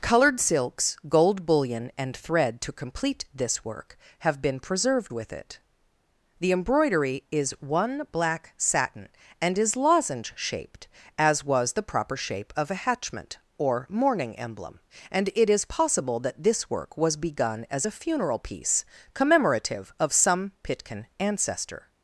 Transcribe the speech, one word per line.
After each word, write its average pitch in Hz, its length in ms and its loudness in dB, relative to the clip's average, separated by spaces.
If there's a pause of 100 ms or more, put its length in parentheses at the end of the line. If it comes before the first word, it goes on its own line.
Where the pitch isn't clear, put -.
Colored 254 380 4
silks, - 580 0 (100)
gold 170 380 4
bullion 131 520 2
and 131 200 -6
thread 135 440 0
to - 100 -6
complete - 640 -6
this 131 300 -4
work - 340 -14 (220)
have 143 220 0
been 135 180 0
preserved 208 540 0
with 113 220 -8
it. - 260 -14 (800)
The 180 140 2
embroidery 180 800 2
is 143 300 0
one 214 500 -2
black 165 480 -2
satin, 123 500 -2 (320)
and 180 160 0
is 214 180 0
lozenge 269 640 2
shaped, - 500 -8 (300)
as 151 260 4
was 127 300 0
the 214 100 -2
proper 123 320 -4
shape - 400 -8
of 151 160 -4
a 185 140 -6
hatchment - 540 -4 (180)
or 131 320 0
mourning 196 480 0
emblem; 107 440 -12 (300)
and 190 240 0
it 226 140 6
is 208 160 2
possible 139 540 -2
that 127 240 -4
this 220 260 2
work 85 260 -4
was 156 220 0
begun 123 540 -2
as 139 160 -2
a 214 60 -2
funeral 202 480 -2
piece, - 460 -4 (280)
commemorative 180 840 2
of 156 140 2
some 190 400 2 (120)
Pitkin 117 440 -8 (140)
ancestor. - 680 -4 (180)